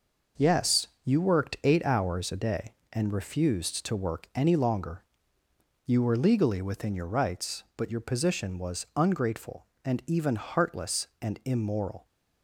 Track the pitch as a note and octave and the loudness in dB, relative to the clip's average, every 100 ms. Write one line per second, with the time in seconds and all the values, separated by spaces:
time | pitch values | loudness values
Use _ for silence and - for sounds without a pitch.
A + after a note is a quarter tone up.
0 | _ _ _ - D3 E3 - - - _ | _ _ _ 2 4 4 2 0 -2 _
1 | - C#3+ F#3 E3+ - - C#3 E3 C#3 A#2+ | 0 2 4 2 0 0 4 4 4 2
2 | F#2 F2 F#2+ G2 A2+ F#2 - _ _ A2+ | 2 -2 -4 -4 -2 -2 -6 _ _ -2
3 | G#2+ G2+ - C#3+ D#3+ F#2+ E2 - - G#2+ | 0 -2 -4 0 0 0 -4 -6 -6 -2
4 | F#2+ E2 - - D3+ E3+ A#2+ A2 E2+ E2+ | -2 -4 -6 0 2 4 2 0 -4 -12
5 | _ _ _ _ _ _ _ _ - B2 | _ _ _ _ _ _ _ _ 0 2
6 | A#2+ A#2 E3+ A#3 C#3+ F#2+ F#2+ G2 A2 F#2+ | 4 4 4 4 4 2 -4 -4 -4 -4
7 | E2+ A#2 A2+ F2+ - - _ - A#2 A2+ | -2 0 -2 -2 -8 -10 _ -8 -6 -6
8 | - B2 F3 F3 F#2+ F2+ F2+ F2+ - - | -4 0 0 0 -6 -4 -6 -6 -6 0
9 | F3 F3 A#2 A2+ - - _ _ - B2 | 2 2 -2 -2 -10 -16 _ _ -4 -2
10 | - E3 D3+ A2 - - E3+ - E2+ - | 0 0 0 -2 -2 0 0 -2 -6 -6
11 | - _ G#2+ G2+ - B2 G#2+ G#2 F#2+ - | -6 _ -6 -6 -2 -2 0 -2 -4 -8
12 | _ _ _ _ | _ _ _ _